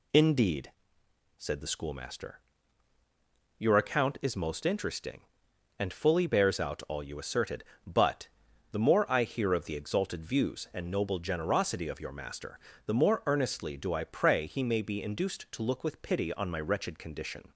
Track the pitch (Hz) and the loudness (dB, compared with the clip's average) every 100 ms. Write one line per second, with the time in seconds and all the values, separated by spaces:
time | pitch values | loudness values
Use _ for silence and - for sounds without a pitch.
0 | _ 151 156 135 104 73 - _ _ _ | _ 6 6 6 4 2 -6 _ _ _
1 | _ _ _ _ - 73 73 - 80 67 | _ _ _ _ -6 -4 -4 -6 -6 -6
2 | 62 - 50 - _ _ _ _ _ _ | -10 -10 -12 -14 _ _ _ _ _ _
3 | _ _ _ _ _ _ 110 104 - 151 | _ _ _ _ _ _ 4 4 4 2
4 | 135 - 135 101 80 80 165 208 90 - | 0 0 -4 -2 -4 0 -2 0 -4 -4
5 | - - _ _ _ _ _ - 98 - | -10 -12 _ _ _ _ _ -6 -6 0
6 | 151 170 170 110 98 92 78 76 - 76 | 2 2 4 6 4 4 -4 -4 -6 -6
7 | 73 71 - 123 113 71 - - - 85 | -6 -8 -4 -2 -2 -4 -10 -20 -2 4
8 | 90 - - _ _ - _ 104 117 190 | 4 2 -16 _ _ -20 _ 0 4 4
9 | - 127 120 - 101 87 78 73 76 101 | 4 2 0 0 2 2 0 -8 0 0
10 | 95 87 80 135 98 53 - - 87 98 | 0 -4 -2 0 0 -2 -10 -8 -4 -2
11 | 101 92 87 87 82 147 196 95 78 69 | 0 -2 -2 -2 0 0 0 -4 -6 -6
12 | 73 69 62 - - - - - - 113 | -8 -8 -10 -10 -12 -14 -20 -12 -2 2
13 | 165 220 - 143 127 - 82 69 95 80 | 4 2 0 0 0 -2 -6 -4 -2 -2
14 | 80 - 165 98 78 139 127 113 107 101 | -4 0 2 2 0 -4 0 0 0 -4
15 | 95 104 190 - - - 110 - 156 - | -4 -2 -4 -4 -12 -4 -2 -2 -4 -6
16 | - 160 82 - 95 80 78 98 - 78 | -4 -2 -2 -2 -2 -2 0 -2 -2 -8
17 | 85 78 76 - - | -10 -8 -8 -10 -16